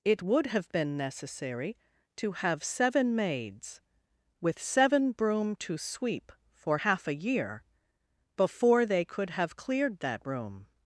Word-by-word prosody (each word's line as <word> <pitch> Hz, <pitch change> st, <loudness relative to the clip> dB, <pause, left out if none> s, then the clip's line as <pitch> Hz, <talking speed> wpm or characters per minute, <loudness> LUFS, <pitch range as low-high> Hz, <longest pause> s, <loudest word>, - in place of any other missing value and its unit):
It 210 Hz, -2 st, +3 dB
would 265 Hz, -, +3 dB
have 215 Hz, -8 st, -1 dB
been 150 Hz, -5 st, -1 dB
necessary 135 Hz, -, -6 dB, 0.4 s
to 215 Hz, -3 st, -2 dB
have 170 Hz, -5 st, -1 dB
'seven 250 Hz, -1 st, +3 dB
maids 130 Hz, -, -4 dB, 0.6 s
with 165 Hz, -1 st, -1 dB
seven 270 Hz, 0 st, +5 dB
broom 215 Hz, -2 st, 0 dB
to 170 Hz, -2 st, -5 dB
sweep 225 Hz, -, -5 dB, 0.2 s
for 150 Hz, -2 st, -1 dB
half 190 Hz, +1 st, +1 dB
a 150 Hz, -, -1 dB
year' 240 Hz, -, -2 dB, 0.7 s
before 240 Hz, +5 st, +5 dB
they 190 Hz, -5 st, +2 dB
could 195 Hz, +1 st, -5 dB
have 170 Hz, -4 st, -2 dB
cleared 265 Hz, -6 st, -1 dB
that 130 Hz, -7 st, -4 dB
room. 105 Hz, -7 st, -7 dB
190 Hz, 140 wpm, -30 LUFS, 150-235 Hz, 0.7 s, seven